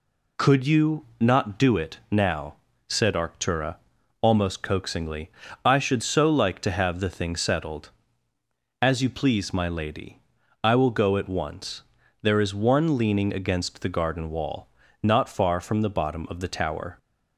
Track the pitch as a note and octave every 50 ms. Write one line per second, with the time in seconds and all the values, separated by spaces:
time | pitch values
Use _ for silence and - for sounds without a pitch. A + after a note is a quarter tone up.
0 | _ _ _ _ _ _ _ - - C#3+ C#3 C3+ B2+ C#3+ D#3 D#3 D3+ D#3 D#3 D3+
1 | - - - _ A#2 A#2 B2+ C3+ - G#2+ F#2+ - C3+ C3 A2 F2 D#2 D2 - -
2 | _ _ G#2 G#2 G2+ F#2 D#2+ D2+ C#2+ D2+ - _ _ _ _ _ _ _ - -
3 | A#2 G#2 F2 F2 E2+ D#2+ - _ - - E2+ D#2+ D#2 D#2+ E2+ _ _ _ _ _
4 | _ _ _ _ - A2+ A2+ G#2 G2+ F#2+ - - - - G2+ F#2+ - - - F2
5 | E2 D#2+ D#2 D2+ D#2 - _ - - - - _ _ B2 C3 C#3 - - C#3 A#2
6 | - - - D3+ D3 D#3+ D#3 C#3 A2 F#2 F2 - - G#2 F2 F#2+ F#2+ F2+ F2 F2
7 | G2 F2+ - - F2 E2+ E2 E2+ - - F#2+ E2 - E2 D#2 D2+ - - _ _
8 | _ _ _ _ _ _ _ _ _ _ _ _ _ _ _ _ A#2+ C3 C3 A#2+
9 | C3+ A#2+ A2 - - C#3 A#2+ G2+ F#2 - - F#2 F2 F2 E2+ E2 D#2 D2+ D2+ -
10 | - - - _ _ _ _ _ _ _ _ _ - A2 A#2 B2+ C3 B2+ A2 A#2
11 | G#2+ G2 G2 G2 - - F#2 F2+ D2+ D2 F2+ F#2+ - - - - _ _ _ _
12 | _ _ _ _ - G#2+ G#2 G#2 G#2 G2 G2+ G2+ G#2+ A#2 C3 C#3+ D#3+ E3 D3 A#2+
13 | A#2 G#2+ G#2 G2+ G2+ G2+ - G2 F#2 G2+ F#2 F2+ F2 - _ - - G2 F2+ F2
14 | E2 D#2+ D#2+ E2 D#2+ D#2+ D#2 D#2+ D#2 C#2+ C#2 C#2 - _ _ _ _ _ _ _
15 | - G#2 G#2+ A#2+ C3 - - - G2+ F2+ F2 F2+ - - A2 G#2+ G#2+ G#2 G2 F2+
16 | D#2 D2+ D2+ E2 D#2 - F#2 F2 F#2 F2 - - E2+ D#2 D#2+ E2 D#2 F2 F2 _
17 | _ _ _ _ _ _ _